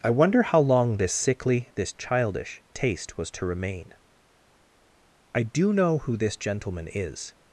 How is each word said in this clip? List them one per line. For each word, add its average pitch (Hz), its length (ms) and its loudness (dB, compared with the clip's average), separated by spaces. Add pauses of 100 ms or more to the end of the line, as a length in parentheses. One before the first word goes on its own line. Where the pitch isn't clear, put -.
I 113 60 2
wonder 170 320 6
how 170 180 4
long 127 380 4
this 98 160 0
sickly, 127 640 0
this 98 160 -4
childish, - 720 -4 (100)
taste - 440 -4
was 82 140 -6
to - 140 -6
remain. 90 500 -6 (1400)
I 120 80 2
do 170 300 0
know 175 260 2
who 120 160 -4
this 107 220 -2
gentleman 98 560 -6
is. 90 400 -6 (200)